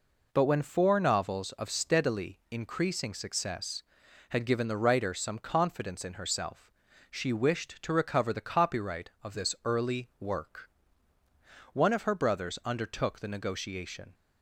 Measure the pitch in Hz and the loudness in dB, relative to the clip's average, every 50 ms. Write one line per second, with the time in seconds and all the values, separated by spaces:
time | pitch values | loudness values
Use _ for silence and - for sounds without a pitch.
0 | _ _ _ _ _ _ _ 135 139 135 147 147 139 - - 175 180 190 202 202 | _ _ _ _ _ _ _ 4 4 4 4 2 0 -2 2 4 4 4 4 4
1 | 185 143 110 101 95 - 95 95 95 - - - 110 - - - - - 165 165 | 4 4 4 4 2 -2 -4 -4 -6 -8 -8 -10 -8 -6 -4 -4 0 2 2 4
2 | 151 139 113 101 87 - 95 _ _ _ 117 117 113 - - - 170 185 170 - | 4 2 0 -2 -4 -8 -10 _ _ _ -8 -8 -8 -6 -4 -2 -2 -2 -2 -4
3 | - 113 98 - - 95 - - - 104 87 - - - - - _ _ _ _ | -6 -6 -8 -8 -10 -6 -4 -4 -4 -4 -6 -6 -8 -8 -8 -10 _ _ _ _
4 | _ - - - - _ - 120 120 117 127 117 117 113 110 104 113 120 123 131 | _ -20 -20 -20 -12 _ -2 -2 2 2 2 2 2 -2 0 4 4 4 4 4
5 | 110 95 90 - - 117 104 113 - - - 165 175 170 - - - 98 90 - | 2 -2 -4 -4 -6 -6 -6 -8 -6 0 2 2 2 2 0 -6 -8 -8 -6 -8
6 | - 92 90 - 90 - - - 87 80 80 - _ _ _ _ _ _ _ - | -10 -10 -8 -8 -4 -4 -2 -2 -2 -6 -8 -12 _ _ _ _ _ _ _ -20
7 | - _ - - - 135 117 110 120 143 170 - - - - - - - 160 160 | -20 _ -10 -4 -2 0 2 4 4 4 4 2 -4 -12 -14 -12 -4 0 0 0
8 | 160 - - 139 113 117 107 - - - - 175 170 165 - 117 101 98 85 82 | 0 4 2 2 2 2 -2 -4 -6 0 4 4 4 4 2 -4 -2 -4 -6 -6
9 | 90 - _ _ - 107 104 101 92 - - _ - 113 117 117 120 127 123 123 | -8 -12 _ _ -12 -10 -8 -4 -4 -4 -4 _ -2 0 2 2 2 0 -2 -4
10 | 123 _ _ _ 98 101 98 82 78 _ _ - - _ _ _ _ _ _ _ | -4 _ _ _ -4 -2 -2 -2 -4 _ _ -20 -20 _ _ _ _ _ _ _
11 | _ _ _ _ _ _ _ _ _ - - - - - _ 131 156 202 233 214 | _ _ _ _ _ _ _ _ _ -20 -20 -20 -20 -8 _ 4 4 4 4 2
12 | - 214 208 180 139 117 101 87 90 87 - - _ 117 120 117 113 - - - | 0 -2 0 2 2 2 2 2 -2 -6 -6 -6 _ -4 -2 -2 -4 -6 -2 -2
13 | 139 107 - - - 104 101 98 95 101 95 - - 101 95 92 87 - - - | -2 -2 -2 -6 -8 -8 -8 -4 -4 -4 -4 -4 -6 -6 -6 -8 -8 -8 -12 -14
14 | 92 104 _ _ _ _ _ _ | -14 -18 _ _ _ _ _ _